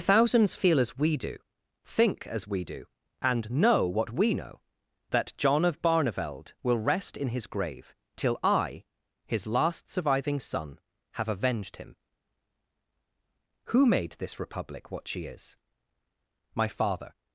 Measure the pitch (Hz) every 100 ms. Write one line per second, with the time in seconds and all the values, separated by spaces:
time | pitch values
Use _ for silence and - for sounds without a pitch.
0 | - 208 233 233 208 - 180 151 123 127
1 | 156 151 71 - _ _ _ _ - -
2 | 226 - - 110 104 98 87 71 - _
3 | _ _ 131 120 107 127 220 170 92 101
4 | 107 120 233 120 60 - _ _ _ _
5 | _ 120 - - 139 147 175 151 170 165
6 | 139 98 80 69 76 _ 123 120 110 175
7 | - - 135 120 - 101 85 64 - _
8 | _ - 127 - 190 185 78 73 _ _
9 | _ _ _ 110 107 120 160 165 - -
10 | 151 135 143 143 - 87 78 71 _ _
11 | _ - 110 95 127 117 101 - 104 -
12 | _ _ _ _ _ _ _ _ _ _
13 | _ _ _ _ _ _ - 247 269 143
14 | 85 - 92 - - 95 85 71 - 92
15 | - 95 76 62 - - _ _ _ _
16 | _ _ _ _ _ - 110 - 107 92
17 | - _ _